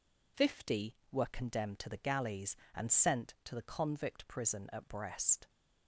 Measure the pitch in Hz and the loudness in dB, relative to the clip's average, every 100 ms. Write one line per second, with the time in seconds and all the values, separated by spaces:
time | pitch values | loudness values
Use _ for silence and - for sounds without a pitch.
0 | _ _ _ - 285 - - 107 107 - | _ _ _ 4 4 4 0 0 0 -8
1 | _ 135 120 - 123 117 104 98 110 107 | _ 0 0 0 0 0 -2 -4 -8 -4
2 | 139 135 117 101 98 - - - 113 - | 0 0 0 -2 -6 -8 -10 -6 2 6
3 | 175 131 110 - - 120 - - 156 147 | 6 4 -2 -14 -8 -8 -6 -2 0 0
4 | 143 - - - 113 101 98 110 - 104 | -2 -6 -10 -2 -2 -2 -6 -10 -8 -6
5 | 101 - - - - _ _ _ | -6 -2 0 0 -2 _ _ _